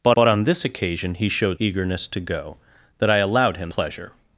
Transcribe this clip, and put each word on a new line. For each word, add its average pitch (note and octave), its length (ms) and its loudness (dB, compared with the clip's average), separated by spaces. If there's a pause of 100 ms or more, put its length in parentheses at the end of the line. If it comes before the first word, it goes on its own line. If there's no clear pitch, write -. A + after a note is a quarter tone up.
But A#2+ 140 6
but A#2 140 6
on G#2+ 160 4
this E3+ 220 0
occasion F2+ 480 -4
he G2+ 160 -2
showed F#2 300 -2
eagerness F#2 480 -2
to - 120 -8
go D2+ 380 -8 (400)
that A2 120 2
I G#2 80 4
allowed G2+ 400 2
him E2+ 160 -8
pleasure. E2+ 460 -6 (240)